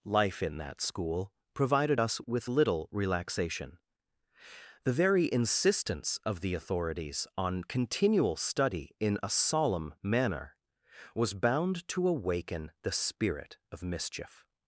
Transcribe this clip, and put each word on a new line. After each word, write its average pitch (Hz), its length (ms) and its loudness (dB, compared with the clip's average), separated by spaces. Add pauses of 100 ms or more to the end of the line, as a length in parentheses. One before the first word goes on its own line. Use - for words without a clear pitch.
Life 104 380 2
in 78 160 -4
that 73 240 -8
school 87 500 -2 (220)
provided 139 480 2
us 113 260 0
with 120 240 -2
little 120 440 2
relaxation. 92 880 -2 (1040)
The 127 80 2
very 180 400 4
insistence 117 960 2
of 95 140 -2
the 92 120 -2
authorities 82 760 -4 (120)
on 92 300 -2
continual 127 680 2
study 95 540 -2 (100)
in 104 220 0
a 98 80 -6
solemn 95 720 2
manner 101 540 0 (580)
was 110 220 0
bound 160 540 0
to 180 180 0
awaken 90 640 -2 (100)
the 95 100 -2
spirit - 680 -2 (140)
of 80 120 -10
mischief. - 640 -8 (200)